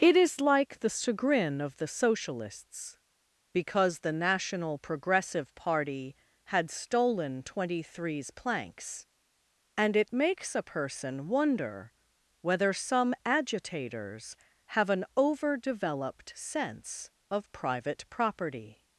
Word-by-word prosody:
It 350 +2 +10
is 345 -6 +6
like 280 -1 +5
the 225 - +2
chagrin 225 - +2
of 145 -2 -5
the 160 - -2
socialists 150 - -2 0.5
because 180 -2 +2
the 160 -2 -1
National 175 -2 +1
Progressive 170 0 0
Party 145 -5 -2 0.3
had 165 -3 +1
"stolen 175 - 0
twenty 175 -2 -3
threes 155 -5 -6
planks," - - -5 0.7
and 210 0 +4
it 215 +2 +3
makes 320 +8 +1
a - - +2
person 140 -1 -5
wonder 230 - +1 0.5
whether 185 +3 +3
some 250 +5 +2
agitators 140 - -2 0.3
have 210 -2 +2
an 195 -1 +2
overdeveloped 265 - 0
sense - - -5 0.2
of 205 +1 -3
private 130 +1 -3
property. 155 - -3
180 Hz, 105 wpm, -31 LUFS, 145-240 Hz, 0.7 s, It